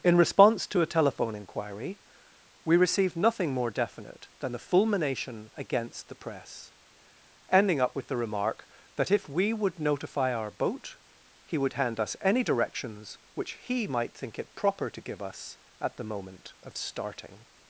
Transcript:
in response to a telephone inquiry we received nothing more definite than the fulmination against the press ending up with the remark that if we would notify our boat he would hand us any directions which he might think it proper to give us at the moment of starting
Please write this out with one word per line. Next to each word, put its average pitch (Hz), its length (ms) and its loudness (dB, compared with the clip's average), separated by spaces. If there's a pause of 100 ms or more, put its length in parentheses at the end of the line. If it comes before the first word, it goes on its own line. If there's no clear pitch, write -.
in 175 140 6
response 196 500 6
to 175 140 0
a 160 60 2
telephone 127 480 0
inquiry 104 640 -8 (640)
we 160 100 6
received 180 400 2
nothing 170 380 2
more 123 160 0
definite - 600 -6 (100)
than 123 140 -4
the 120 40 -6
fulmination 147 1000 0
against 123 500 -4
the - 80 -12
press - 560 -14 (800)
ending 190 320 4
up 127 160 2
with 139 120 -4
the 131 80 -2
remark 107 520 -2 (280)
that - 140 0
if 190 200 0
we 190 260 0
would 208 260 -2
notify 143 540 0
our 107 180 -4
boat 196 440 -4 (500)
he 156 120 -4
would 135 160 0
hand 120 260 -2
us 107 220 -2
any 226 200 2
directions 113 760 -2 (160)
which - 260 -6
he 247 240 -4
might 123 280 -2
think - 260 -10
it - 160 -12
proper 143 340 0
to - 100 -10
give 101 220 -10
us - 360 -12 (220)
at 143 160 -4
the 120 80 -8
moment 95 500 -10 (100)
of 131 120 -16
starting 104 680 -10 (240)